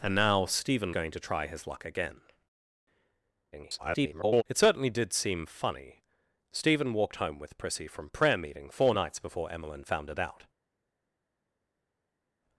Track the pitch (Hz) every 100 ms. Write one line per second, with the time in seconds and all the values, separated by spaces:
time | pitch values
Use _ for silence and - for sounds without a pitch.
0 | 101 98 107 101 92 - - 131 95 85
1 | 80 85 - 82 76 78 - 69 - -
2 | 85 - _ _ _ _ _ _ _ _
3 | _ _ _ _ _ 76 73 - - 82
4 | 139 76 101 120 - 123 214 175 135 110
5 | 107 - 107 90 80 - 120 65 67 -
6 | _ _ _ _ _ - 156 156 135 107
7 | 104 - 87 73 73 - 90 - 78 -
8 | - - 151 104 76 71 71 - 131 104
9 | 80 - - 92 82 85 78 73 69 80
10 | 73 76 87 - - _ _ _ _ _
11 | _ _ _ _ _ _ _ _ _ _
12 | _ _ _ _ _